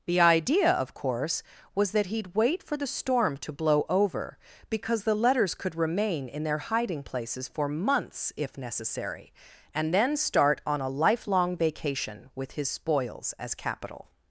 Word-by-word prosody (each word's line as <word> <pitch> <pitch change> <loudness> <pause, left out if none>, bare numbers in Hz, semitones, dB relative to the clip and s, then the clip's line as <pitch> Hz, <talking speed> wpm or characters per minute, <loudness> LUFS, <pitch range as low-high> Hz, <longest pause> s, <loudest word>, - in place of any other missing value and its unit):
The 175 +1 +2
idea, 175 - +6
of 365 - -1
course, 135 +3 -2 0.3
was 200 -1 +2
that 210 -2 +2
he'd 205 -3 -5
wait 245 - +3
for 295 - -3
the 290 -1 -3
storm 245 - +1
to 150 - -7
blow 150 0 +2
over 195 +1 0 0.3
because 220 0 -1
the 220 0 +2
letters 235 -3 +3
could 185 -4 -5
remain 165 -2 0
in 150 +5 -6
their 150 -1 0
hiding 185 -3 -1
places 130 0 -5
for 145 0 -2
months, 205 - -1
if 145 -2 -5
necessary 120 -4 -5 0.4
and 155 +2 -1
then 250 +10 +4
start 150 - +4
on 150 -1 0
a 130 - -2
lifelong 180 - +2
vacation 145 -9 -2
with 135 0 -6
his 145 -3 -2
spoils 145 -6 -2
as - - -5
capital. - - -7
165 Hz, 165 wpm, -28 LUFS, 145-220 Hz, 0.4 s, idea